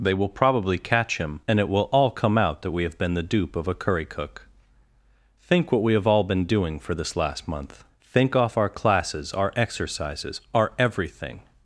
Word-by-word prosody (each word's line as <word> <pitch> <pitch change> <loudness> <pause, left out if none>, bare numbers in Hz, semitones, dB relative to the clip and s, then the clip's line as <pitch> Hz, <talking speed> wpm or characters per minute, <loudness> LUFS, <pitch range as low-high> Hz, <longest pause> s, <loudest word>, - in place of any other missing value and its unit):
They 95 -1 +2
will 100 +1 0
probably 100 -5 +2
catch 115 +4 +1
him, 75 -3 -6
and 110 -2 +3
it 100 -1 +1
will 100 +1 +1
all 135 -1 +6
come 110 -1 0
out 100 -9 +1
that 95 - -4
we 85 +1 -2
have 85 -1 -4
been 90 -2 -1
the 85 - -1
dupe 85 -2 -2
of 85 0 -4
a 90 - -1
curry 90 -4 -1
cook. - - -10 1.0
Think 175 -3 +2
what 125 - +3
we 115 0 +3
have 110 -2 +2
all 105 -1 +6
been 95 -1 -1
doing 85 -6 0
for - - -5
this - - -5
last - - -3
month, 70 -2 -9 0.2
think 130 +1 +2
off 120 -2 +2
our 105 -2 +3
classes, 95 -8 0
our 100 +1 -1
exercises, 120 -3 -4
our 110 -2 +3
everything. 125 -4 -2
100 Hz, 205 wpm, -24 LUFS, 90-115 Hz, 1.0 s, all